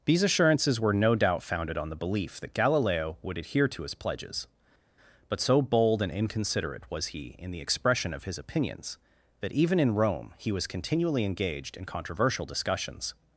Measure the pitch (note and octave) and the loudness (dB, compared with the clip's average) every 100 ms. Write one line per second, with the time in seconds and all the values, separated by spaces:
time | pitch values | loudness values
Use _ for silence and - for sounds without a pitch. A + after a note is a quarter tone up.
0 | - F3 G3 - D#3+ D3+ D3 A2+ A2 G2+ | 2 2 4 4 6 6 2 2 4 6
1 | A2 A2+ G2 F2 - E2+ D#2+ D#2+ D#2 D#2 | 6 6 4 2 -2 -4 -2 -4 -4 -4
2 | F2 G#2 E2 - E2+ - A#2+ D3+ A2 E2+ | -2 -2 -4 -8 -6 2 4 4 2 0
3 | D#2+ E2 F2+ E2+ E2 C#3 C#3+ - D2 - | -2 -6 -8 -8 -2 2 2 0 -10 -6
4 | - C#2 - - - _ _ _ _ _ | -6 -4 -8 -10 -10 _ _ _ _ _
5 | - _ _ G2+ - C3+ C3 A#2 A2+ A2 | -20 _ _ -2 4 4 6 4 4 2
6 | F#2+ E2 A2 A2 G#2 G#2+ D#2+ B1+ - D#2+ | 0 0 -2 -2 -2 -2 -4 -8 -8 -8
7 | - D#2 B1+ - F#2 F2 C#2+ - B2 B2+ | -6 -8 -12 -12 -10 -10 -6 -2 0 0
8 | F#2 D2 - D#2+ - D#3+ G2+ G1+ - - | -2 -6 -8 -10 -6 -2 -2 -4 -14 -16
9 | _ _ _ _ G2 C#3 E3 F#3 C3 G#2 | _ _ _ _ -4 0 2 4 4 4
10 | A2 D2+ A1+ - A2 F#2+ - F#2+ - E3 | 2 0 -8 -8 -4 -2 -4 -8 -2 0
11 | E3+ C#3 G2+ F2+ F#2+ C#2+ C2+ - F#2+ F2 | 0 0 0 0 -2 -4 -10 -12 -10 -8
12 | E2+ F2 B2+ - D2 C#2 - F#2+ - C2 | -8 0 0 0 -6 -4 -2 -4 -4 -10
13 | - - _ | -12 -12 _